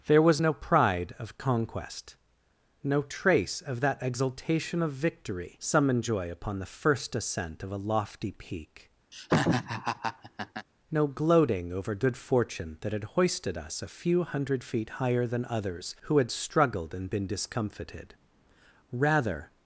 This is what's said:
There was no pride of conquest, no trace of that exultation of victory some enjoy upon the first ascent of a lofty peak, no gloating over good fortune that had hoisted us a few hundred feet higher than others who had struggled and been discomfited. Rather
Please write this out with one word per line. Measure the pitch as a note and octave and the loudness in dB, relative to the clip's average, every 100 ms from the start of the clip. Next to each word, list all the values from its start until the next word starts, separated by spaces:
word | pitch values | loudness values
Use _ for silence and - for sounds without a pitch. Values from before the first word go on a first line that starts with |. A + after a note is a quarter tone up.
| - | 6
There | D3+ | 8
was | E3 D3+ | 8 6
no | D#3+ | 2
pride | D3 - D#3+ A#2 F2+ F2 - | 0 2 4 6 2 -4 -8
of | A2+ - | -12 -4
conquest, | C3+ A#2 A2+ F#2+ - - - - _ _ _ _ _ _ | 0 0 0 -6 -10 -14 -16 -20 _ _ _ _ _ _
no | C#3 C#3+ | 0 0
trace | C#3 - G3 D#3 F2 - | 0 0 4 4 2 -8
of | - A#2+ | -6 -2
that | C#3 - | 0 0
exultation | B2+ A#2+ C3+ C3 - D#3+ - F3 | -4 -2 -2 -2 -2 -2 0 -2
of | E3 | -2
victory | C3+ D#3+ - - F2+ E2+ - | -2 -2 -2 -8 -6 -8 -10
some | - D#3+ C#3 | 0 2 4
enjoy | B2 A#2 G#2 F2 | 2 0 -2 -2
upon | F2 A2 G2 | -6 -6 -6
the | |
first | F#2 - D#3 C3+ - A#2+ | -8 0 2 2 -2 -6
ascent | - - E2+ D#2 | -4 -6 -6 -8
of | F#2+ | -8
a | G2 | -6
lofty | G2+ G#2+ G#2 - G#2 | 0 0 -2 -8 -8
peak, | - - F2+ D#2 - - _ _ - - - E3 B2 - A#2 - - A2+ - - - G2+ G#2+ - _ _ | -8 -10 -10 -10 -20 -20 _ _ -20 0 2 2 0 -2 -6 -6 -6 -6 -8 -18 -12 -10 -12 -14 _ _
no | D#3 D3 | 0 0
gloating | C3+ D#3 E3+ C#3+ F#2+ F2 | 0 6 6 6 2 -2
over | F2+ F#2+ G2+ | -4 -4 0
good | C3 B2 | 0 0
fortune | - B2+ A2+ - D#2+ D#2 | 2 2 2 -4 -10 -6
that | G#2+ | -4
had | G#2 G#2 - | -4 -2 2
hoisted | F3+ - - E2+ | 2 0 -4 -6
us | D#2 - | -8 -10
a | G2 | -12
few | - F3 F3 | -4 0 2
hundred | E3+ C#3+ C#3 C3+ | 0 -4 -2 -2
feet | - A#2 A2 | -2 -4 -4
higher | - B2+ B2 A#2+ | -4 0 2 0
than | A#2+ B2 | -2 -2
others | A#2 G2 F2 - - | -4 -4 -6 -10 -14
who | - D3 | 2 2
had | A#2+ | 2
struggled | - - E3 C#3 G2+ D#2+ | -4 -2 2 2 0 -6
and | F#2 F#2 | -6 -4
been | G#2 F#2+ | -2 -2
discomfited. | G2+ - B2 G#2 - - - - - _ _ _ _ _ _ _ | -4 -4 -4 -4 -6 -14 -14 -16 -20 _ _ _ _ _ _ _
Rather | B2 D3 D#3 A2+ D#2 - _ | 0 2 4 2 -4 -8 _